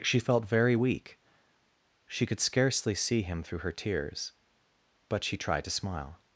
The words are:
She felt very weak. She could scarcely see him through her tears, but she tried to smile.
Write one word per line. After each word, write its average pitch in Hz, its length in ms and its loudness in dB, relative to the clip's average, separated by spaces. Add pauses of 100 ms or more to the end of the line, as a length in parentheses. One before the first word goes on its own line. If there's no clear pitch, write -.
She - 180 2
felt 117 260 2
very 117 300 4
weak. 120 460 0 (880)
She - 180 -2
could 110 160 -4
scarcely 127 540 2
see 117 280 0
him 85 200 -4
through 85 160 -8
her 85 140 -4
tears, 80 600 -4 (760)
but 104 160 -2
she - 120 -4
tried 78 280 -2
to 90 80 -8
smile. 82 480 -6 (160)